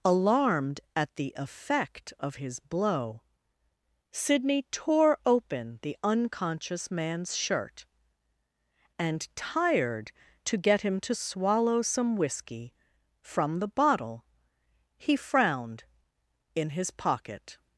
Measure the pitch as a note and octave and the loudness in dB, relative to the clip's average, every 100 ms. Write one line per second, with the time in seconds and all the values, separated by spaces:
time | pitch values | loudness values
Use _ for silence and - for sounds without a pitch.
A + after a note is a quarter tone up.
0 | F#3 F#3 F#3+ B3+ C4+ D#3+ C#3 C#3+ _ - | 4 4 4 4 4 2 0 -6 _ -4
1 | D3 - C#3 - C#3 - - D4 - - | -2 -4 -6 -4 -10 -10 -2 -2 -2 -8
2 | - - C#3+ - C3+ B2 _ E3+ G#3 D#3+ | -18 -8 -8 -6 -10 -10 _ -2 0 0
3 | A#2 A2+ _ _ _ _ _ _ _ _ | -4 -10 _ _ _ _ _ _ _ _
4 | _ - - C#4+ C4 C#4 - - - D#4 | _ -8 0 2 2 0 -2 -6 2 6
5 | D#4 D4 B3+ A#3+ _ C3 A2+ A#2 D3 D3+ | 6 4 4 2 _ -4 -4 -6 -8 -2
6 | G#3 A3 A#3+ - F3 D#3+ - F3 - F3 | 0 2 0 -2 -4 -4 -6 -8 -4 -4
7 | D#3+ E3 F3 - - D#3+ - - - _ | -2 -4 -4 -4 -2 -2 -2 -14 -20 _
8 | _ _ _ _ _ _ _ _ _ - | _ _ _ _ _ _ _ _ _ -4
9 | E3 D#3+ - - - D#4+ F4 B3+ A#2+ A2 | -2 -2 -6 -10 -4 0 2 4 2 -2
10 | - _ - _ - G#3+ G3+ G#3 G#3 F#3+ | -8 _ -20 _ -4 0 4 4 2 -2
11 | - A#3+ - F#3+ F#3+ G#3+ A#3 A#3 A3+ - | -2 -6 -4 -2 2 2 2 0 0 0
12 | A#3+ A3 C#3+ - - A#2 A#2+ _ _ _ | 0 0 0 -2 -10 -12 -12 _ _ _
13 | _ _ - - D3 E3 G#3 - D4+ B3 | _ _ -6 -2 0 0 -2 2 4 4
14 | A2+ A2+ _ _ _ _ _ _ _ _ | -2 -12 _ _ _ _ _ _ _ _
15 | - C#4+ - C4+ G3+ C3+ A#2 A2+ - _ | 0 0 4 4 4 0 -6 -12 -16 _
16 | _ _ _ _ _ E3 D#3 D3+ F#3 - | _ _ _ _ _ -4 -2 -4 -6 -2
17 | E3+ B2+ - G2+ - - _ | -2 -2 -4 -14 -14 -20 _